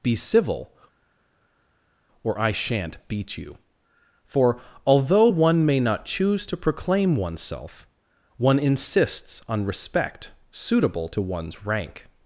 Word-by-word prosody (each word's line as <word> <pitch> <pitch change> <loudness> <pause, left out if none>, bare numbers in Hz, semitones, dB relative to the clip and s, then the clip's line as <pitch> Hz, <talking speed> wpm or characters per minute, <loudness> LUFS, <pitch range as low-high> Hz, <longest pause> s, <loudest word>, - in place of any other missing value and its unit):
"Be 120 -2 +1
civil, 225 - +1 1.5
or - - -3
I 110 0 +2
shan't 100 -6 -4
beat 105 -3 -7
you; - - -13 0.7
for 125 -3 +2 0.3
although 140 - +6
one 165 -6 +4
may 140 -3 +3
not 110 -5 0
choose 200 +1 0
to 180 - -5
proclaim 180 +1 0
oneself, 85 -5 -6 0.5
one 135 +3 +4
insists 140 -2 +1
on 110 -3 -2
respect 100 -2 -2 0.2
suitable 80 -1 0
to 95 +6 -4
one's 90 0 -7
rank." 105 -6 -5
125 Hz, 120 wpm, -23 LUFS, 100-160 Hz, 1.5 s, although